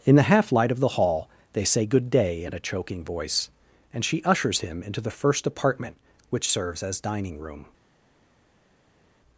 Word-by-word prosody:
In 135 - +8
the 145 - +9
half 210 +1 +5
light 120 0 +4
of 125 - -3
the 130 -3 +1
hall 80 -3 +1 0.2
they 110 - -2
say 110 +4 +5
good 125 +3 +1
day 90 -11 +1
in 90 - -8
a - - -8
choking 90 -1 -7
voice, - - -2 0.4
and - - -5
she - - -1
ushers - - +2
him 85 +2 -8
into 100 +3 -7
the 110 -1 -5
first 145 +4 0
apartment - - -2 0.4
which - - 0
serves 85 -2 0
as 95 0 -4
dining 100 -6 -6
room. 75 -2 -14
105 Hz, 180 wpm, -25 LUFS, 85-125 Hz, 0.4 s, the